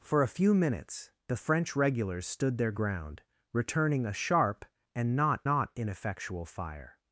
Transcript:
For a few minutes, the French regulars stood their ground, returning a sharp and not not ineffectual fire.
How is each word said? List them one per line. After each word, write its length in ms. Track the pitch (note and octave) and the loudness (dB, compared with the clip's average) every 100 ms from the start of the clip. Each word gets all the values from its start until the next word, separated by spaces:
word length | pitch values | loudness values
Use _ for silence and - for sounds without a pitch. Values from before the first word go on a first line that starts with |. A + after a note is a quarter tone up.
For 220 | - D3+ | 0 2
a 100 | C3 | 2
few 240 | - G3 | 2 4
minutes, 560 | G3 E3 F#2 - - - _ - | 4 4 0 -6 -16 -16 _ -6
the 80 | |
French 400 | A#2+ - D#3+ E3 | -4 2 0 2
regulars 500 | C#3 C#3 B2 G2 F2+ | 2 2 2 -2 -4
stood 320 | - - C3+ A#2+ | -6 -2 0 2
their 140 | A2+ | -2
ground, 500 | G#2+ G#2+ F#2 D#2 D2+ _ _ _ | 0 -2 -2 -6 -12 _ _ _
returning 540 | A#2 A#2 D#3+ D#3 C#3 | -2 0 0 2 2
a 80 | A2+ | 0
sharp 520 | G2 - F3 A2 - - _ _ | -4 0 2 2 0 -14 _ _
and 200 | B2 A#2+ | -4 0
not 260 | B2+ D3+ C3 | 2 2 0
not 280 | C#3 C#3+ A2+ | 0 0 0
ineffectual 720 | - A2 F#2 G#2+ F#2 - F2+ | -4 -6 -4 -6 -6 -6 -8
fire. 560 | E2+ - E2 D2+ A#1+ _ _ | -8 -8 -8 -8 -16 _ _